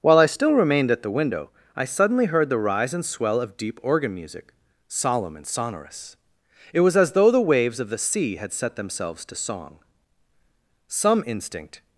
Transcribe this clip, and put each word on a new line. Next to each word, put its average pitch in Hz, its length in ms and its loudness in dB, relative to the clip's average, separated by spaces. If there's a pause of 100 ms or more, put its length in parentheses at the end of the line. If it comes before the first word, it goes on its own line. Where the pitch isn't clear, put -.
While 160 160 6
I 160 80 8
still 285 300 2
remained 143 380 4
at 113 120 0
the 107 80 -4
window 104 400 -4 (240)
I 131 100 -4
suddenly 220 420 2
heard 156 220 0
the 127 100 0
rise 107 340 0
and 175 120 -6
swell 113 360 -2
of 104 160 -8
deep 110 260 -8
organ 135 300 0
music, 82 400 -14 (360)
solemn 110 480 -4
and 73 100 -16
sonorous; 107 720 -10 (560)
it 170 80 2
was 175 140 4
as 180 160 4
though 208 220 6
the 254 80 4
waves 120 400 2
of 110 80 -6
the 110 100 -6
sea 110 380 -2
had 101 160 -10
set - 240 -6
themselves 92 480 -8
to - 100 -16
song. 76 460 -10 (1040)
Some 214 400 0
instinct 90 540 -10 (160)